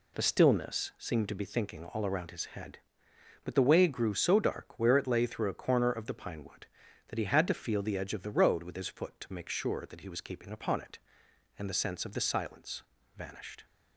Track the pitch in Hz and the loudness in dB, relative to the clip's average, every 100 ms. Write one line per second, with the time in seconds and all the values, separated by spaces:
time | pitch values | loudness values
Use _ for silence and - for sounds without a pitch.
0 | _ - - - 160 98 80 - - _ | _ -4 0 6 8 8 0 -6 -8 _
1 | - 117 104 98 98 120 104 82 85 110 | -2 0 0 -4 -2 -2 -4 -6 -6 -2
2 | 101 92 - 87 - 101 - - _ _ | 0 -2 -4 -10 -10 -10 -12 -14 _ _
3 | _ _ - - - 127 127 165 180 123 | _ _ -20 -10 -2 2 6 8 6 4
4 | 117 98 - 208 139 - - - 117 135 | 0 2 4 4 4 -2 -12 0 4 4
5 | 127 120 120 - 104 - - 127 123 113 | 4 0 0 0 -2 -2 0 2 2 0
6 | 107 113 - 80 69 - - _ - - | -6 -6 -8 -8 -12 -16 -20 _ -20 -20
7 | - 113 98 139 180 175 - 104 101 95 | -8 -4 2 2 2 -2 -2 0 0 -2
8 | 98 101 107 123 170 85 85 92 90 - | -2 -4 -2 4 4 4 -4 -6 -8 -6
9 | 98 _ - 92 - - 127 82 78 85 | -8 _ -10 -8 -6 -4 -2 -4 -6 -12
10 | 95 87 - - - 107 - 117 - - | -10 -10 -8 -10 -8 -8 -2 -2 -4 -18
11 | _ _ _ _ _ - 101 90 104 90 | _ _ _ _ _ -8 -4 -2 -4 -4
12 | 95 110 - 104 85 80 - - _ _ | -6 -4 -2 -2 -4 -10 -14 -14 _ _
13 | _ - 80 - - - - _ _ | _ -12 -12 -10 -14 -16 -20 _ _